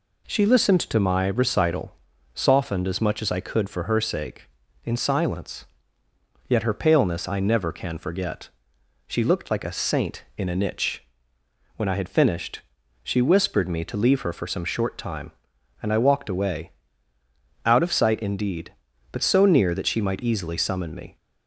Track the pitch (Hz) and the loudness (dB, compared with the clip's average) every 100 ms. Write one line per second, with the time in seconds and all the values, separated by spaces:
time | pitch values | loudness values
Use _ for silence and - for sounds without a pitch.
0 | _ _ - - 202 247 - 180 - 117 | _ _ -6 0 4 4 4 2 2 2
1 | 95 92 95 104 123 - 85 85 - - | 4 2 0 0 0 2 0 -2 -8 -16
2 | _ _ _ - - 135 131 92 92 90 | _ _ _ -2 2 2 2 -2 -2 0
3 | 107 - 107 90 - 113 101 92 87 110 | 0 0 -4 -4 -2 -2 -2 -4 -2 -2
4 | - 80 71 - - _ _ _ - 117 | 0 -4 -6 -10 -20 _ _ _ -6 -4
5 | - 139 160 87 - - - _ _ _ | 0 0 0 -4 -8 -16 -20 _ _ _
6 | _ _ _ _ _ 117 110 104 156 156 | _ _ _ _ _ 0 0 0 4 4
7 | 98 85 - 98 98 113 87 - 87 82 | 4 -2 -4 -2 2 2 0 -6 -8 -6
8 | 90 87 90 - - _ _ _ _ _ | -6 -6 -6 -8 -16 _ _ _ _ _
9 | _ - 113 185 - 104 95 - - 143 | _ -2 0 0 0 -4 -4 -6 -2 0
10 | 92 - - - 92 90 101 - - - | -2 -6 -16 -6 -2 0 -2 -2 -6 -6
11 | _ _ _ _ _ _ _ - 98 95 | _ _ _ _ _ _ _ -6 -2 -2
12 | 92 - 131 85 - - _ _ _ _ | -2 2 2 0 -8 -12 _ _ _ _
13 | - 127 127 196 - 107 90 82 87 104 | -4 0 4 2 4 0 0 -2 -4 0
14 | 117 135 90 - 87 95 85 - 117 - | 2 2 -2 -6 -8 -6 -6 -2 -4 -4
15 | 90 78 73 _ _ _ _ _ 107 110 | -8 -8 -10 _ _ _ _ _ -2 2
16 | 127 139 - 90 98 78 85 _ _ _ | 2 2 -2 -2 -2 -4 -8 _ _ _
17 | _ _ _ _ _ _ 113 120 175 - | _ _ _ _ _ _ 4 4 4 2
18 | 113 110 101 98 101 85 - _ _ _ | 2 2 -2 -2 -2 -4 -8 _ _ _
19 | _ 120 - 190 202 156 92 87 - 113 | _ -6 0 4 6 6 4 0 -2 -2
20 | 101 95 117 110 85 85 - 92 85 76 | -2 -2 -2 -2 -2 -4 -4 -4 -4 -8
21 | - _ _ _ | -12 _ _ _